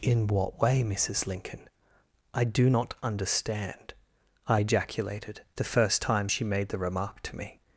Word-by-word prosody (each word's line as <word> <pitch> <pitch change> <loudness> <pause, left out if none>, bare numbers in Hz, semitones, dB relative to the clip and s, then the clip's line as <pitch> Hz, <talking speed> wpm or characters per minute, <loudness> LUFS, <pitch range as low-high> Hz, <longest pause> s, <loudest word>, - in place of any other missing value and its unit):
"In 120 -4 +3
what 100 -2 0
way, 130 +3 +4
Missus 100 -3 0
Lincoln? 95 -1 -9 0.6
I 120 - +2
do 125 +2 +4
not 120 -1 +2
understand," 105 -2 -2 0.5
I 110 -2 +4
ejaculated, 105 0 -1 0.2
the - - -1
first - - +3
time 105 -3 +1
she 100 +5 +1
made 100 -2 -1
the - - -4
remark 95 +2 -4
to - - -9
me. - - -11
105 Hz, 155 wpm, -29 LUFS, 100-115 Hz, 0.6 s, way